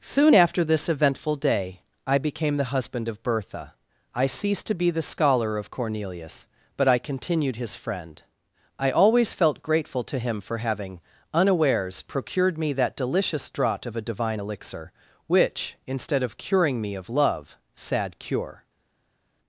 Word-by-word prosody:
Soon 295 Hz, +2 st, +6 dB
after 175 Hz, -2 st, +6 dB
this 160 Hz, -1 st, +1 dB
eventful 150 Hz, -1 st, +1 dB
day, 95 Hz, -11 st, -1 dB, 0.3 s
I 135 Hz, +1 st, +4 dB
became 150 Hz, +1 st, -1 dB
the 140 Hz, -4 st, -1 dB
husband 120 Hz, -3 st, -2 dB
of 110 Hz, -1 st, -8 dB
Bertha. 115 Hz, -5 st, -4 dB, 0.4 s
I 130 Hz, +2 st, +3 dB
ceased 205 Hz, +8 st, -3 dB
to 215 Hz, -, 0 dB
be 175 Hz, 0 st, +2 dB
the 165 Hz, -1 st, -2 dB
scholar 125 Hz, -9 st, +2 dB
of 105 Hz, -, -7 dB
Cornelius, 100 Hz, -9 st, -6 dB, 0.3 s
but 140 Hz, -, +2 dB
I 125 Hz, -1 st, +6 dB
continued 140 Hz, -1 st, -2 dB
his 115 Hz, -3 st, -6 dB
friend. 85 Hz, -8 st, -8 dB, 0.6 s
I 135 Hz, 0 st, +2 dB
always 225 Hz, -, +5 dB
felt 160 Hz, -5 st, +2 dB
grateful 155 Hz, -6 st, -1 dB
to 135 Hz, -, -4 dB
him 115 Hz, -3 st, -2 dB
for 115 Hz, +4 st, -6 dB
having, 105 Hz, -6 st, -4 dB, 0.3 s
unawares, 155 Hz, -, +2 dB
procured 180 Hz, +5 st, -1 dB
me 155 Hz, -2 st, -1 dB
that 130 Hz, -1 st, 0 dB
delicious 150 Hz, +3 st, -1 dB
draught -, -, -1 dB
of 120 Hz, -1 st, -6 dB
a -, -, -1 dB
divine 110 Hz, 0 st, -3 dB
elixir, 105 Hz, -1 st, -8 dB, 0.4 s
which, -, -, +2 dB
instead 135 Hz, +1 st, -2 dB
of 125 Hz, -, -3 dB
curing 155 Hz, -, +1 dB
me 100 Hz, -1 st, -4 dB
of 95 Hz, -2 st, -9 dB
love 120 Hz, -, 0 dB, 0.2 s
(sad -, -, -4 dB
cure! -, -, -5 dB
130 Hz, 155 wpm, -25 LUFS, 110-155 Hz, 0.6 s, Soon